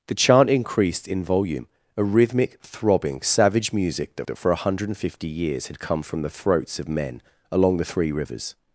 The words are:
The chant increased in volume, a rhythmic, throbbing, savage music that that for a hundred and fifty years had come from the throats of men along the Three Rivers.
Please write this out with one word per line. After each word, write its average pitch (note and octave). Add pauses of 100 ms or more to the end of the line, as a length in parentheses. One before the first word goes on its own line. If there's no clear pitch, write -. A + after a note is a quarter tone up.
The A2+
chant B2+
increased A2+
in F#2
volume, F2+ (280)
a G#2
rhythmic, A#2
throbbing, F2
savage G#2+
music F2
that -
that A#1+
for F2+
a E2+
hundred G2
and G#2
fifty E2+
years D#2
had C#2
come D#2+
from E2
the D2
throats -
of D2+
men C#2+ (300)
along F#2
the E2+
Three E2
Rivers. C#2+ (200)